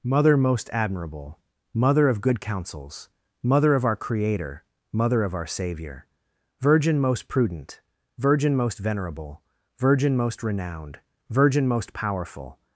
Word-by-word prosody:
Mother 145 +4 +5
most 130 -4 +1
admirable. 85 -9 -5 0.4
Mother 140 +5 +4
of 115 -5 -1
good 125 -3 +1
counsels. 80 -8 -9 0.3
Mother 145 +4 +4
of 130 -2 0
our 110 -3 +2
Creator. 105 - -4 0.3
Mother 115 +1 +1
of 95 -3 -3
our 85 -2 -5
Savior. 80 -5 -7 0.5
Virgin 150 +2 +4
most 130 -3 -1
prudent. 95 - -3 0.4
Virgin 145 +2 +3
most 120 -6 -1
venerable. 85 -7 -6 0.3
Virgin 135 +1 +3
most 120 -1 -2
renowned. 90 -9 -6 0.3
Virgin 140 +2 +4
most 120 -3 -2
powerful. 90 -10 -6
110 Hz, 125 wpm, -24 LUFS, 85-130 Hz, 0.5 s, Mother